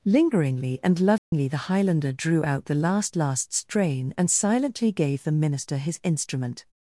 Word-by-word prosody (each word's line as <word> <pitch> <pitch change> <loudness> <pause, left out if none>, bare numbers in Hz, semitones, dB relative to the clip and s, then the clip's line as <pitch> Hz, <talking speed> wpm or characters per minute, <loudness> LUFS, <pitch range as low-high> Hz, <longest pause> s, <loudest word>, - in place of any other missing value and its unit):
Lingeringly 155 - +2
and 180 -1 +2
lovingly 185 -7 +2
the 145 +6 -5
Highlander 180 -7 +1
drew 160 +4 0
out 140 -3 -2
the 150 - -2
last 180 +8 0
last 140 -6 -1
strain 145 -10 -1
and 180 -1 +1
silently 230 0 +2
gave 140 -7 -1
the 155 - -2
minister 150 -2 -1
his 155 +4 -4
instrument. 140 -7 -3
160 Hz, 160 wpm, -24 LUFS, 140-190 Hz, -, Lingeringly